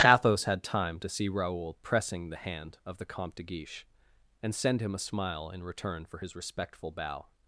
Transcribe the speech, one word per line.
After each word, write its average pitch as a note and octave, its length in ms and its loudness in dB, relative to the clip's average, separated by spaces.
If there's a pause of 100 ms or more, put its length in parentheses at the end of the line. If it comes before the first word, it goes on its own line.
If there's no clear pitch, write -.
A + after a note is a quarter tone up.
Athos A#2+ 420 8
had F#2+ 180 2
time E2+ 360 0
to F#2+ 100 -6
see G2+ 200 -2
Raoul F2 540 -2
pressing F2 480 0
the D#2 60 -8
hand D#2+ 500 -8
of F#2 100 -10
the - 80 -10
Comte F2+ 300 -8
de F2+ 80 -10
Guiche, E2+ 420 -10 (560)
and A2 140 -2
send B2+ 260 2
him G2 140 -2
a F#2+ 40 -6
smile E2+ 520 -4
in F#2 100 -10
return F2 440 -6
for - 140 -14
his F2+ 200 -10
respectful - 560 -8
bow. D2+ 360 -8 (200)